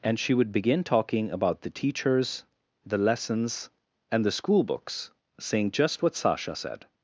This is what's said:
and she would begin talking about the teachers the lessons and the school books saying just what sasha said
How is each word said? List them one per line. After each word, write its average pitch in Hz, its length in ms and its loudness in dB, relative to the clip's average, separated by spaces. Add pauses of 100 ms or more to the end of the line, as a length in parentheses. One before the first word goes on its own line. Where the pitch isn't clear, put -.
and 113 160 0
she - 140 0
would 120 180 2
begin 113 320 2
talking 110 480 0
about 92 300 0
the - 80 -8
teachers 131 760 -2 (420)
the 104 120 -2
lessons 113 720 0 (420)
and 113 140 2
the 104 60 2
school 190 320 2
books - 480 -6 (280)
saying 104 320 0
just - 320 0
what 165 120 0
sasha 80 400 -2
said 64 320 -10 (200)